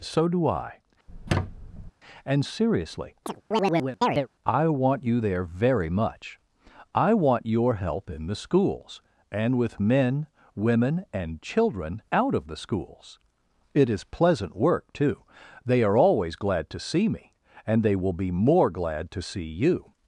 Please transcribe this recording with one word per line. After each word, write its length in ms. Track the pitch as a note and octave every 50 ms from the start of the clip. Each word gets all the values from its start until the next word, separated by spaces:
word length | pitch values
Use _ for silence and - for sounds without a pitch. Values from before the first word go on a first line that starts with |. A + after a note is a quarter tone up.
"So 260 | - - - E3 D#3+
do 200 | F3+ F3 F3+ E3
I. 320 | C3 F#2+ C#2 - - - _ _ _ _ _ _ - - - - - - - - - - - - - - - - - _ _ - - - - _
And 220 | C#3 C#3 C#3+ C3+
seriously, 680 | - - - A3 A#3 G3 C3 E2 - - - C#2 C2+ _ _ _ - - - _ _ G#3 - F#3+ F#3+ E3 E3 B2+ C3 A#2+ _ A#3+ B3+ - D3 C3+ - _ _ _
I 240 | G#2+ A2 C3+ D#3+ E3
want 340 | D#3 C3 C3 C3 C#3 C3 -
you 160 | A#2 A#2
there 260 | B2 A2 G2+ F#2 F2+ F#2
very 460 | E2+ E2 F2+ A#2 B2+ C3+ G#2+ E2+ D#2+
much. 500 | F2 G2+ A2+ E2+ - - - - - _ _ _ _ _ _ - - - - _ -
I 220 | A2 C#3+ G3 A3+
want 320 | A3 D#3+ C3+ B2 A2 -
your 280 | A2 A2 A2+ A#2 B2+ A#2+
help 320 | F#2 F#2 E2+ D2+ F#2+ _
in 200 | - D2+ D#2+ D#2+
the 80 | E2+ G#2
schools, 640 | - - - - F#3 G3+ C3 C#2 B1 - - - - _ _ _ _ _ _
and 260 | - G#2 A2 A#2+ C3
with 220 | B2 A#2+ A2 - -
men, 480 | G2+ G#2 B2+ C#3 C3 B2 C#3 C#3+ D3+ _ _ _ _ _ _
women 480 | G#2 G2+ A#2 A#2 A#2 A#2+ C3 D#3 F3+ G3 _
and 280 | - F#2+ F2 D#2+ E2 D2+
children 640 | - - - A3 A3+ A3 C3 F#2+ D#2 D#2 F2 A2 _ _
out 220 | - F#3 B3 C#4 F#3
of 140 | G2+ D2+
the 100 | D2+ D#2
schools. 600 | - - - - F#2 - - - _ - - - _ _ _ _ _ _ _ _ _ _ _ _
It 160 | D3+ C#3 A#2+
is 120 | A2 F#2+ -
pleasant 520 | _ - - E3 F3 E3+ - G2+ D#2+ -
work 360 | F2+ A#2 E3+ D3+ - _ _
too. 320 | - - C#3+ C#3 G2 - _ _ _ - - - - - _
They 200 | A#2 B2 B2 A2+
are 140 | G2+ G2+
always 380 | A#2 D#3+ G3 F3+ A2+ F2 E2 E2
glad 360 | _ - G2+ F#2 E2 D#2 _
to 80 | - E2+
see 280 | - - - E3+ -
me; 260 | G3+ A2+ - - _ _ _ _ _ _ - _
and 160 | - A2 A2+ G#2+
they 120 | A2 G2+
will 180 | F#2+ F2+ F#2+ F2
be 180 | E2 G2 F#2
more 400 | F2+ F2 G#2+ C3 D#3+ F3+ D3+ G#2+
glad 400 | D#2+ F#2 F2 D#2+ D#2 D2+ E2+ -
to 100 | - G2
see 260 | E2+ - - G2+ E2
you." 460 | D#2+ D#2 F2 A#2 E3+ E3 - - - _ _ _